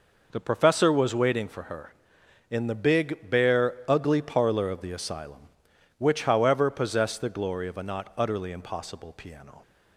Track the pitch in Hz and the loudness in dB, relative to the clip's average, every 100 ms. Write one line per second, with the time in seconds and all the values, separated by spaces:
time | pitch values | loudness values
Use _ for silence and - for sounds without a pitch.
0 | _ _ _ 113 - 113 156 - 170 147 | _ _ _ -8 -4 4 4 6 4 4
1 | 127 117 123 117 104 - - 85 - _ | 2 2 2 0 -6 -10 -12 -14 -14 _
2 | _ _ _ _ _ 117 117 110 143 160 | _ _ _ _ _ -4 -2 0 2 2
3 | 151 - 98 123 123 123 123 - - 147 | 0 -8 0 2 4 4 0 -4 0 0
4 | 143 151 147 127 117 110 98 92 90 90 | 4 0 2 2 2 2 -2 -4 -8 -8
5 | - 80 76 69 73 _ _ _ _ _ | -8 -10 -12 -16 -20 _ _ _ _ _
6 | 139 151 - 113 120 135 143 135 117 110 | 0 0 2 4 4 2 0 -2 -2 0
7 | 110 - 123 98 98 92 90 92 95 95 | -2 -2 -8 -4 -4 -4 -8 -8 -8 -8
8 | - - 117 104 92 87 87 87 - 82 | -10 -4 -2 -2 -6 -10 -10 -10 -10 -16
9 | 85 - 87 76 69 69 _ _ _ | -16 -16 -18 -18 -20 -20 _ _ _